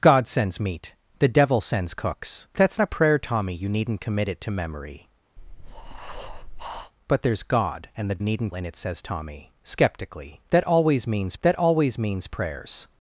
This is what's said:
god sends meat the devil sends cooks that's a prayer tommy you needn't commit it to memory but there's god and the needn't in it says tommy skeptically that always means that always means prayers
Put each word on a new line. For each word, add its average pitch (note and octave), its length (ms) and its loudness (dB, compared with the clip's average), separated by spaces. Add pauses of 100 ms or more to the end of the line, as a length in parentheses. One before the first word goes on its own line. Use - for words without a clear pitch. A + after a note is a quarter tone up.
god C3+ 240 8
sends G2+ 340 -2
meat F#2 360 -6 (240)
the C#3+ 80 4
devil C3+ 340 6
sends F2+ 320 -2
cooks - 600 -6
that's F#3+ 260 4
a G3+ 60 4
prayer D3+ 320 4
tommy G2 360 -2
you F#2 140 -4
needn't G#2+ 320 0
commit G#2 260 0
it F#2 140 -6
to A2 100 -6
memory D2+ 600 -6 (2000)
but C#3 160 2
there's A#2 200 0
god G#2 540 0
and G2+ 140 -2
the F2+ 100 -4
needn't G#2+ 340 -2
in F#2 100 -6
it E2+ 120 -8
says - 260 -4
tommy D#2 500 -8 (120)
skeptically - 760 -2 (100)
that F3 120 6
always D#3+ 460 4
means G2+ 340 0
that F3 120 4
always D#3+ 460 2
means G2+ 260 -2
prayers - 640 -6 (200)